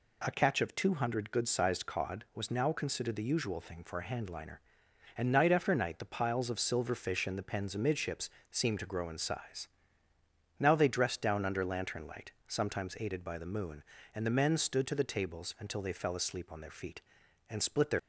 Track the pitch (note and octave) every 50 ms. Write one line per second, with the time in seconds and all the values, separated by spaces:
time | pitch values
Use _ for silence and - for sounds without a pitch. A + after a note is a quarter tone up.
0 | _ _ _ _ - - - - D3 C#3 - - - G#2+ - - - G3 F#3+ C#3
1 | C3 A#2+ A#2 A2+ G#2 - - B2 A#2+ - - - F#2 F#2 F2+ - - - - E2+
2 | C#2+ - F2+ A2+ - _ _ A#2 A2 - A#2+ B2 B2+ D3+ D#3+ - D3 C#3 - -
3 | A#2+ A#2+ A2 G#2 G#2+ A#2+ D3+ E3 C3 G2+ F2 E2 - - E2+ E2 E2+ - - F2+
4 | F#2+ G2 - A#2+ A2 F2 E2+ D#2 D#2+ D#2 D#2+ - _ _ _ _ _ _ _ _
5 | - - - - A#2+ B2+ B2+ C#3 D#3 E3+ F3 F3 - - F#3 B2+ F#2+ E2+ E2 _
6 | - - - - A#2+ A#2 A#2 B2+ B2 A#2 A#2 - - - A#2+ B2 B2 B2 A#2+ -
7 | - F#2+ F#2 - - G2 F#2+ G2 - - - G#2 G2+ F#2+ F#2+ G2 A2+ D3 D#3 -
8 | - - E2 - - - - - _ _ - - - A#2 G#2+ F#2+ - G2+ G2 F2+
9 | F2 E2+ D#2+ D#2+ - - D#2 - - - - - - _ _ _ _ _ _ _
10 | _ _ _ _ _ _ _ _ _ _ _ _ C#3 D3 D#3+ D3+ D#3 C3 - A#2+
11 | B2+ A#2+ - - - A2 G#2 G2+ G2 F#2+ G2 F#2+ F#2 F2+ F#2+ F#2 F#2+ - - E2
12 | D2+ C#2+ D2 - - - _ _ _ - - - G#2+ G2+ - G2+ F#2+ F#2 - -
13 | A2 G2+ F#2 F2+ F2 F2 E2+ E2 E2 F2 G2 G#2+ G2 E2 D2+ D2+ - - - -
14 | - - - G#2+ A2 A#2 A#2+ C3 C#3 D3+ E3 D#3 - - - C3 C3+ - D3+ C#3
15 | C3+ - - G#2 F#2+ F2 E2+ E2 F2+ - - - A2 G2 - G#2 F#2+ G2 F2 -
16 | - F#2 F2+ F2+ - - - F2+ E2 - D#2+ D#2+ D#2 D2+ - - - E2 - -
17 | _ _ _ - _ _ _ _ _ _ A2 G#2+ - - _ C#3+ D3 - - F2+
18 | _